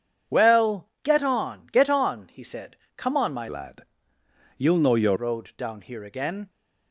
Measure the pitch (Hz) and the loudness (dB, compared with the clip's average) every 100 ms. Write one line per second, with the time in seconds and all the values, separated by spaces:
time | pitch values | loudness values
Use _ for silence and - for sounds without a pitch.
0 | _ _ _ 151 226 233 220 202 - _ | _ _ _ 4 6 6 2 -2 -10 _
1 | - 302 277 247 143 98 87 240 269 277 | 0 0 2 -2 -4 -8 0 2 4 2
2 | 226 117 92 - 123 117 95 _ _ - | 0 -4 -14 -8 -6 -6 -8 _ _ -8
3 | 254 285 202 131 113 71 67 - _ _ | -4 -2 -2 -4 -8 -10 -12 -18 _ _
4 | _ _ _ _ _ _ 135 175 143 117 | _ _ _ _ _ _ 0 2 2 4
5 | 107 98 120 117 104 - 120 107 101 117 | 2 0 -2 -6 -8 -10 -10 -10 -14 -14
6 | 104 127 147 196 196 _ _ _ _ | -12 -8 -8 -8 -14 _ _ _ _